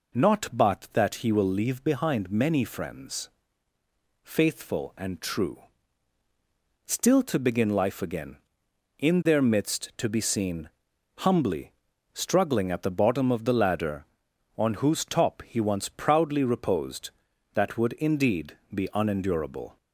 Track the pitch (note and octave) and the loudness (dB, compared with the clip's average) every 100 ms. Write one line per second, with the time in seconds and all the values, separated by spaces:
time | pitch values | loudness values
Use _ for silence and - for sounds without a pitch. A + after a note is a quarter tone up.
0 | _ A#2+ F#3 G#3+ - A#2+ A2 G2 - - | _ 2 2 2 -4 2 2 2 -2 0
1 | G2+ - A#2 G#2 F#2+ F#2+ A#2 B2+ D#3 C3+ | 0 0 0 2 2 0 -2 -2 -4 -2
2 | D#3+ B2 F2+ G#2+ C#3+ D#3 A2 - D2+ B1+ | -2 -2 -2 0 2 0 -2 -6 -8 -10
3 | C2+ - - _ _ _ _ _ _ _ | -12 -12 -12 _ _ _ _ _ _ _
4 | _ _ - - D#3+ - - F2 C#2 - | _ _ -6 0 0 0 -6 -6 -6 -10
5 | F#2+ F2+ - - E2+ A1+ - _ _ _ | -10 -8 -8 -4 -4 -6 -20 _ _ _
6 | _ _ _ _ _ _ _ _ - - | _ _ _ _ _ _ _ _ -8 0
7 | A#3 C4+ - D3+ B2+ A#2 G#2+ G2+ F#2+ - | 4 4 2 0 0 2 2 2 0 -2
8 | F2+ E2+ C#2 - _ _ _ _ _ _ | -8 -6 -10 -14 _ _ _ _ _ _
9 | D3 F3+ E3 D3 B2+ G#2+ - - - - | 2 2 4 4 4 2 0 -8 -10 -6
10 | A2+ A2 - A2 F#2+ E2 D#2 _ _ _ | -2 -2 -2 -2 -4 -6 -10 _ _ _
11 | _ - F#3+ F3+ A#2+ D#2 C2 _ _ _ | _ -2 2 4 2 -2 -8 _ _ _
12 | _ - - F3+ F3+ A2+ F#2 F2 G2 F#2 | _ -12 0 2 2 0 0 -2 -4 2
13 | G#2 B2+ B2+ A#2+ A2+ B2 G2 E2 D#2+ D2 | 2 2 0 0 0 2 2 0 -4 -6
14 | - _ _ _ _ - A2 G2+ C#3 D#3+ | -16 _ _ _ _ -2 -2 0 0 -2
15 | - - C#3+ - - A#2 G#2 G2 - - | -2 0 0 -2 -6 -2 0 -2 -6 -4
16 | - D3+ D#3+ C#3+ B2+ A#2+ - F2 C2+ - | 2 2 2 0 0 0 0 -2 -2 -10
17 | - _ _ _ _ - G2+ - A#2 - | -14 _ _ _ _ -2 -2 0 -2 0
18 | D#3 D3+ C#3 F2 D2 - _ G2+ F#2+ G#2 | -2 2 0 0 -6 -18 _ -4 -2 0
19 | G#2+ G2 F#2 E2 D2 C2+ A#1 _ _ | 0 0 0 -2 -4 -8 -12 _ _